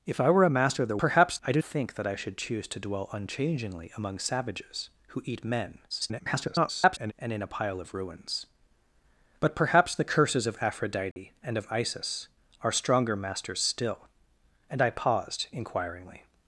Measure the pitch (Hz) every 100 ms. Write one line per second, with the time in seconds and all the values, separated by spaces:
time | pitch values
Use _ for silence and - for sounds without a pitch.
0 | - - 135 185 180 131 135 - 117 104
1 | 160 165 175 - - 143 - 151 117 -
2 | 101 98 - 98 - 110 - - 101 98
3 | 98 107 98 - 143 151 110 92 85 -
4 | 101 98 - 127 123 95 - - - _
5 | _ 131 - 113 113 120 87 80 _ -
6 | - 110 - 139 - - 160 - 185 -
7 | 110 - 123 107 98 - 107 95 85 95
8 | 92 82 - - - _ _ _ _ _
9 | _ _ _ _ 156 - 160 170 175 -
10 | 147 - 147 131 113 104 110 - 104 104
11 | 95 92 95 _ - 110 - 113 117 -
12 | - - - _ _ _ 117 - - 127
13 | 117 101 95 95 - 95 - - 117 -
14 | - _ _ _ _ _ _ 135 123 -
15 | 131 110 85 - - - 107 95 90 87
16 | 92 - _ _